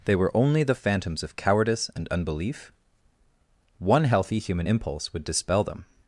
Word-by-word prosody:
They 105 - +4
were 95 +2 +1
only 145 +7 +4
the 130 -3 +2
phantoms 95 -7 -2
of - - -11
cowardice 110 +3 +2
and 85 - -7
unbelief? 85 - -4 1.1
One 140 - +4
healthy 110 -4 +2
human 90 -6 -4
impulse 110 +4 -2
would - - -8
dispel - - +1
them? - - -10
105 Hz, 160 wpm, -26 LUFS, 90-115 Hz, 1.1 s, They